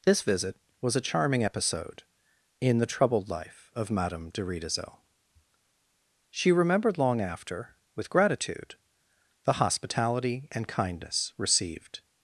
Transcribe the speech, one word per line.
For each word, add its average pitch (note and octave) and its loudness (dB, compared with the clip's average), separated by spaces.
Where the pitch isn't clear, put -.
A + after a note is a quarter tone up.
This G3 4
visit F#2 0
was B2 0
a C3 2
charming C3+ 2
episode - -2
in B2 4
the A#2 2
troubled A#2 2
life - -10
of A2 -4
Madame E2+ -2
de - -4
Riedesel. F2 -6
She - 2
remembered F3 4
long B2 2
after, F2+ -8
with G#2 -6
gratitude, - 0
the - 4
hospitality B2 -2
and A2+ -6
kindness - -4
received. - -4